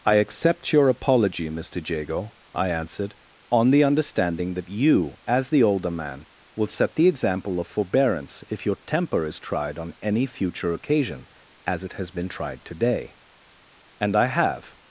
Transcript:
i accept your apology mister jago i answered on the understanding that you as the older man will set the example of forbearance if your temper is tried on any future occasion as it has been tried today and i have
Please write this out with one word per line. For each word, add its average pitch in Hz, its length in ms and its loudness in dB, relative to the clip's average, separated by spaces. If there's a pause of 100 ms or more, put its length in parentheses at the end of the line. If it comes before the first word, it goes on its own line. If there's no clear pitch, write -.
i 107 120 4
accept - 580 2
your 143 160 6
apology 104 600 2
mister 80 280 -6
jago 80 540 -6 (220)
i 92 140 0
answered 85 440 -4 (380)
on 117 180 4
the 143 140 6
understanding 92 720 0
that 90 120 -6
you 101 600 2
as 127 220 0
the 147 120 4
older 98 300 2
man 73 340 -8 (300)
will 107 100 0
set - 300 -2
the 165 120 4
example 98 520 0
of 85 80 -4
forbearance 101 840 -2
if - 160 -8
your 101 120 0 (100)
temper 151 380 0
is 80 140 -6
tried 76 380 -6
on 82 240 -8
any 107 240 0
future 90 480 -2
occasion 90 540 -2 (400)
as 90 160 -2
it 95 100 -10
has 90 160 -6
been 90 200 -6
tried 71 360 -8
today 85 500 -2 (840)
and 104 160 0
i 107 100 4
have 127 480 -2 (160)